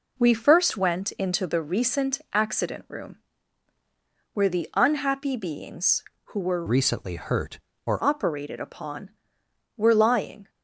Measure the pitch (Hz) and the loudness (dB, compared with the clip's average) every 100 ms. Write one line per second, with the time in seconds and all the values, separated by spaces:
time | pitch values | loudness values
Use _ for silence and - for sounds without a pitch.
0 | _ _ 240 226 - 330 - 214 185 175 | _ _ 4 4 6 6 6 0 0 0
1 | 196 - 190 180 175 170 147 190 240 - | -4 -4 -2 -2 0 -2 0 0 0 0
2 | 269 - - 208 220 - - - - 117 | -2 -4 -2 -2 0 -2 -4 -6 -10 -10
3 | 92 90 _ _ _ _ _ _ _ _ | -10 -16 _ _ _ _ _ _ _ _
4 | _ _ _ 214 196 175 147 - 262 294 | _ _ _ 0 0 0 -2 2 2 2
5 | 277 269 277 247 180 147 - - - - | -2 -2 -4 -4 -4 -6 -10 -4 -2 -2
6 | - _ _ 208 180 175 170 127 - 117 | -6 _ _ -4 -2 -2 2 2 2 -2
7 | 95 85 - 117 76 - _ _ - 104 | -4 -8 -2 -2 -4 -12 _ _ -4 0
8 | 247 294 185 147 143 120 147 - 156 143 | 0 0 -2 -4 -8 -8 -10 -10 -10 -8
9 | - _ _ _ _ _ _ - 220 220 | -12 _ _ _ _ _ _ 0 2 6
10 | 220 240 151 - 196 _ | 4 2 -2 -12 -20 _